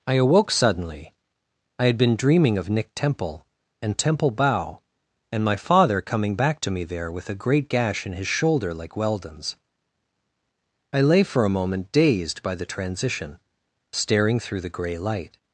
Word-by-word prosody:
I 130 - +1
awoke 145 +12 +5
suddenly. 85 -10 0 0.6
I 125 - +1
had 120 -2 +3
been 120 -2 +4
dreaming 135 - +4
of 95 - -5
Nick 110 +1 -2
Temple 95 - -3 0.4
and 105 -2 -4
Temple 150 -2 +2
Bow, 120 - 0 0.5
and 110 -1 -2
my 105 -2 +1
father 180 - +4
coming 105 -4 -2
back 150 +4 0
to - - -2
me 90 -2 -4
there 85 0 -7
with 90 +2 -10
a 105 - -6
great 135 +7 0
gash 115 -4 -1
in 95 - -7
his 95 +2 -7
shoulder 150 - +1
like 80 +3 -13
Weldon's. 90 -8 -4 1.4
I 135 - +3
lay 170 +8 +6
for 125 - 0
a 100 - +2
moment 95 0 -3
dazed 125 - +2
by - - -4
the - - -8
transition, 95 - -5 0.5
staring 110 +3 +2
through 100 -2 -6
the 90 - -8
gray 85 0 -6
light. 100 -2 -6
110 Hz, 170 wpm, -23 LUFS, 90-130 Hz, 1.4 s, lay